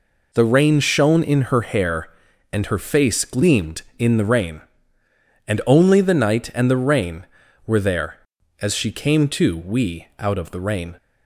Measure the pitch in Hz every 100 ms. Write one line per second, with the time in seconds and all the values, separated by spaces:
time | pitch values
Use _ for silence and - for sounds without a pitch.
0 | _ _ _ - 117 131 151 151 - -
1 | 147 165 151 143 123 123 - 113 90 80
2 | - _ _ _ _ 104 98 104 - 151
3 | 135 - - 120 175 123 80 80 - _
4 | 120 113 104 123 85 78 _ _ _ _
5 | _ _ _ _ - 107 - 147 185 196
6 | 190 170 107 113 - 120 123 127 131 147
7 | 87 82 - _ _ _ - 110 98 87
8 | 76 - _ _ _ _ 104 - 110 -
9 | 143 156 147 - 147 82 87 120 104 82
10 | - - 104 95 80 90 98 101 85 87
11 | _ _